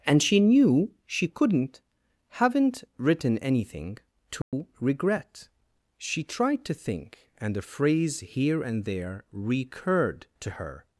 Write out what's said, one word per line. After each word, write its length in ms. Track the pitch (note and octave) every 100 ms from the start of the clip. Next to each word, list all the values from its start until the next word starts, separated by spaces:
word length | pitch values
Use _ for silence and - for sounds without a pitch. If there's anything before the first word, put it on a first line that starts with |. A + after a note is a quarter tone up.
And 160 | - D3
she 180 | - G3+
knew 520 | G#3 C4 A#3+ C3+ G#3 _
she 220 | _ -
couldn't 560 | E3+ - C#4+ D#3 C3+ - _ _ _ _ _
haven't 500 | - B3 C#4 C4+ B3 - -
written 400 | C3 D#3+ B2+ A2+
anything 580 | C3+ C3 G2 D2+ E2 G#2 _ _ _
to 360 | - - C3+ F3 _
regret. 680 | B2 C#3 F3+ G#3 - - - _ _ _ _ _
She 260 | - -
tried 400 | - - B3 D4
to 80 | -
think, 560 | D#3 - F2 C#2+ - _ _
and 200 | G#2+ G2
a 40 |
phrase 580 | - - C#3+ D#3+ E3 C#3
here 400 | G2+ B2+ C#3+ D#3+
and 240 | B2 A2+
there 400 | G#2+ F#2+ F2+ F#2+ _
recurred 920 | G2+ G#2 B2+ B2+ - F#3 F#3 A#2+ C#2 - _
to 100 | G#2 -
her. 260 | E2 C#2+ _